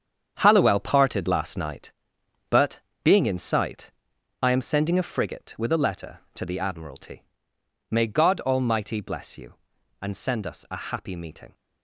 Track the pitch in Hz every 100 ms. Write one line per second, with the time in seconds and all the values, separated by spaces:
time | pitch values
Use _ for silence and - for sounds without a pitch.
0 | _ _ _ - 202 214 117 101 - 139
1 | 135 104 87 85 - - 78 73 - _
2 | _ _ _ _ _ 120 139 - _ _
3 | 151 202 123 90 - 143 82 - - _
4 | _ _ _ _ 127 127 - 147 151 180
5 | 175 - 104 - - - 117 160 123 92
6 | - - _ - 87 90 95 82 78 67
7 | - 71 _ _ _ _ _ _ _ 113
8 | 117 104 170 190 - 131 123 113 107 107
9 | 98 80 - - 60 - _ _ _ _
10 | 101 98 - 117 92 - - 92 - 110
11 | - 90 82 - - _ _ _